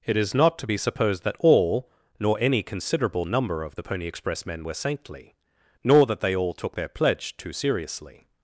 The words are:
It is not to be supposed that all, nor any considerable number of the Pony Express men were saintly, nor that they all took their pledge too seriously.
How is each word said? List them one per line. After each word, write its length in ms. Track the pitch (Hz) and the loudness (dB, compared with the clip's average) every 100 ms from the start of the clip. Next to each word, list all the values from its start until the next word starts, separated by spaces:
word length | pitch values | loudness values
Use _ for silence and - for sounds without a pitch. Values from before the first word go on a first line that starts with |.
It 120 | - 107 | -2 -2
is 160 | 101 | 0
not 240 | 123 160 - | 4 2 2
to 80 | |
be 120 | 107 104 | -4 -2
supposed 460 | - - 110 95 | -4 0 0 0
that 120 | 104 - | -6 2
all, 500 | 165 127 85 113 - _ _ _ | 6 6 4 -2 -6 _ _ _
nor 180 | 104 107 | -2 0
any 240 | 127 123 | 0 0
considerable 640 | - 98 - 160 117 90 | -2 -8 -4 -2 -2 -2
number 380 | 85 120 117 80 | -2 -2 -2 -4
of 120 | 78 | -6
the 80 | - | -10
Pony 240 | - 95 85 | -8 -6 -6
Express 400 | - - 82 - | -6 -6 -6 -8
men 180 | 82 | -8
were 120 | 82 80 | -8 -6
saintly, 580 | 139 147 - 69 - _ _ _ _ _ | -6 -6 -10 -16 -18 _ _ _ _ _
nor 220 | 120 147 127 | 6 8 8
that 140 | 107 | 2
they 160 | 98 95 | 0 0
all 180 | 90 | -2
took 220 | - 98 | -2 -8
their 160 | - 80 | -6 -8
pledge 480 | - 147 - - - | 0 0 0 -6 -12
too 160 | 87 | -12
seriously. 760 | 76 139 107 76 - 76 - _ _ | -4 -2 -2 -4 -12 -14 -20 _ _